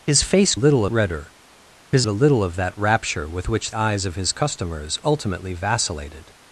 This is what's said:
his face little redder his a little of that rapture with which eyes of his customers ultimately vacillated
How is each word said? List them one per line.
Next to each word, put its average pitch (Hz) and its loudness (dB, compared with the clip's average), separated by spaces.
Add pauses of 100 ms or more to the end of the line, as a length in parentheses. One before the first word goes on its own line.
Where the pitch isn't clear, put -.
his 143 4
face 190 4
little 123 4
redder 92 -2 (600)
his 127 2
a 110 0
little 117 4
of 87 -2
that 92 -4
rapture 101 0
with 90 -6
which 110 -2
eyes 107 0
of 87 -6
his 95 -2
customers 82 -4
ultimately 95 -2
vacillated 78 -4 (180)